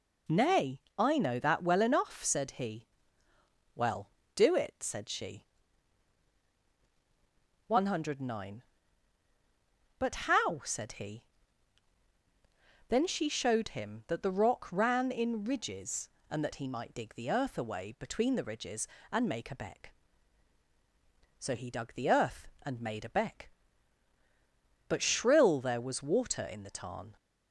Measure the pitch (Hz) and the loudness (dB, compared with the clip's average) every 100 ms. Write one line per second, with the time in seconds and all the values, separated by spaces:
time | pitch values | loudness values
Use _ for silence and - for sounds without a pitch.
0 | _ _ - 165 294 381 139 131 _ - | _ _ 0 2 4 4 2 -6 _ 0
1 | 247 311 147 123 147 160 175 180 226 311 | 2 4 2 2 2 2 4 4 6 4
2 | 415 - - 156 135 - 120 110 - _ | 2 -4 -2 -2 -4 -6 -6 -6 -14 _
3 | _ _ _ _ _ _ _ - 120 113 | _ _ _ _ _ _ _ 0 0 0
4 | 101 _ _ - 233 349 127 _ - 110 | -8 _ _ 4 6 6 0 _ -8 -8
5 | 104 - 95 110 _ _ _ _ _ _ | -8 -8 -8 -12 _ _ _ _ _ _
6 | _ _ _ _ _ _ _ _ _ _ | _ _ _ _ _ _ _ _ _ _
7 | _ _ _ _ _ _ _ 208 196 180 | _ _ _ _ _ _ _ 2 2 0
8 | 151 139 131 110 98 104 _ _ _ _ | -2 -4 -4 -4 -6 -12 _ _ _ _
9 | _ _ _ _ _ _ _ _ _ _ | _ _ _ _ _ _ _ _ _ _
10 | 277 - - 370 466 160 - - 113 - | -4 -4 2 2 2 -2 -6 -6 -8 -10
11 | 104 110 _ _ _ _ _ _ _ _ | -10 -12 _ _ _ _ _ _ _ _
12 | _ _ _ _ _ _ _ _ _ 247 | _ _ _ _ _ _ _ _ _ 2
13 | 349 - 294 - 254 226 220 131 104 107 | 2 0 -2 2 2 2 0 -6 -8 -10
14 | - 165 196 190 220 247 - 180 233 247 | -6 -2 0 4 4 4 -4 0 2 2
15 | 262 233 233 226 208 277 - 98 92 - | 0 0 -2 -2 -2 -4 -4 -8 -8 -8
16 | - _ _ 151 151 - 135 120 117 - | -10 _ _ -2 -2 -4 -6 -6 -8 -10
17 | 110 - 120 220 - - 117 95 98 123 | -10 -8 -2 0 0 -4 -4 -6 -8 -12
18 | - - 240 233 113 110 87 110 - - | -10 -2 0 0 -2 -8 -8 -8 -10 -12
19 | - - 233 117 - 127 101 - - _ | -6 -2 -2 -2 -8 -12 -12 -12 -20 _
20 | _ _ _ _ _ _ _ _ _ _ | _ _ _ _ _ _ _ _ _ _
21 | _ _ _ _ - 123 123 120 120 - | _ _ _ _ -6 -4 -4 -8 -8 -4
22 | 135 269 190 - - - 147 120 113 107 | 2 4 2 -4 -18 -12 -8 -6 -6 -6
23 | 117 190 226 _ - _ _ _ _ _ | -2 -2 -2 _ -20 _ _ _ _ _
24 | _ _ _ _ _ _ _ _ _ 165 | _ _ _ _ _ _ _ _ _ -2
25 | - - 226 311 233 143 123 120 127 127 | 0 2 6 8 8 6 0 -2 -2 -6
26 | 139 220 240 - 104 104 98 - 92 90 | 0 0 0 -6 -6 -8 -12 -10 -10 -10
27 | 98 107 _ _ _ | -12 -18 _ _ _